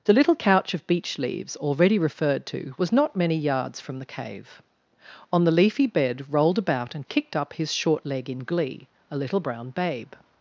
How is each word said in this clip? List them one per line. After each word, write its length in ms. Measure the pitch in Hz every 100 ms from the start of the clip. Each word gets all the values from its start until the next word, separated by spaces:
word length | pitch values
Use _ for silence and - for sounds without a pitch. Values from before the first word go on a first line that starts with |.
The 80 | -
little 220 | 214 294
couch 380 | 330 208 190 -
of 140 | 165 -
beech 320 | 175 - -
leaves 360 | 127 101 -
already 440 | - 147 143 185 214
referred 480 | 151 - 151 139 -
to 260 | - - 131
was 140 | 180
not 240 | 247 302
many 200 | 190 170
yards 440 | 160 147 131 127 -
from 200 | - 131
the 60 |
cave. 560 | 135 - 113 101 113 - _ _ _ _ - - -
On 120 | 175
the 80 | 170
leafy 340 | 165 208 -
bed 400 | 269 165 131 123 139
rolled 240 | 147 156 185
about 380 | 180 131 120
and 120 | 151 -
kicked 280 | - -
up 180 | 156 139
his 180 | - 151
short 340 | - 170 156
leg 240 | 147 135 131
in 120 | 127
glee 480 | 123 170 156 - - _ _
a 60 | 143
little 240 | 139 196
brown 320 | 160 117 123
babe. 420 | 151 180 127 - - _ _